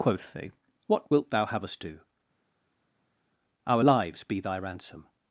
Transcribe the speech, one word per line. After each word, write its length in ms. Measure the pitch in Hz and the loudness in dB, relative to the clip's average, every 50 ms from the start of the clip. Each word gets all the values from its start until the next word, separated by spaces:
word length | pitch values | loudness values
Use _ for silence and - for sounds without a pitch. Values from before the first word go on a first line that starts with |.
Quoth 320 | - - - - - - - | 4 2 2 2 -4 -12 -14
they, 160 | - - 95 - _ _ _ _ _ _ | -12 -12 -12 -16 _ _ _ _ _ _
"What 260 | - 214 - - _ | 0 0 0 2 _
wilt 180 | 147 147 135 _ | 2 2 2 _
thou 160 | - 107 107 | 0 0 0
have 140 | - 120 107 | 0 -2 -6
us 140 | 95 95 - | -6 -6 -12
do? 240 | _ - 85 78 85 _ _ _ _ _ _ _ _ _ _ _ _ _ _ _ _ _ _ _ _ _ _ _ _ _ _ _ _ _ _ _ _ _ | _ -12 -12 -12 -14 _ _ _ _ _ _ _ _ _ _ _ _ _ _ _ _ _ _ _ _ _ _ _ _ _ _ _ _ _ _ _ _ _
Our 180 | - 120 117 | 0 2 4
lives 400 | 123 143 135 120 95 85 80 - | 6 6 6 4 2 -2 -8 -12
be 180 | - - 110 95 | -8 -6 -6 -4
thy 200 | 92 98 95 92 | -2 -4 -4 -4
ransom!" 480 | 95 95 90 87 - - - 80 78 _ _ _ _ _ | -6 -8 -10 -10 -14 -16 -18 -18 -20 _ _ _ _ _